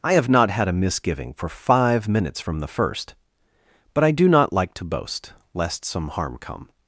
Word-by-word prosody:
"I 180 - +2
have 160 -8 +4
not 120 -4 +6
had 105 0 -1
a 90 - 0
misgiving 85 -8 -2
for - - -8
five 120 -3 +2
minutes 105 -7 -1
from 80 -3 -6
the 75 - -6
first: - - -4 0.8
but 150 +1 +3
I 155 - +5
do 180 +4 +4
not 150 -4 +5
like 95 -1 -1
to 90 - -10
boast, 85 - -7 0.2
lest 85 -1 -4
some 80 -5 -5
harm - - -6
come." - - -14
100 Hz, 200 wpm, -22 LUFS, 85-125 Hz, 0.8 s, not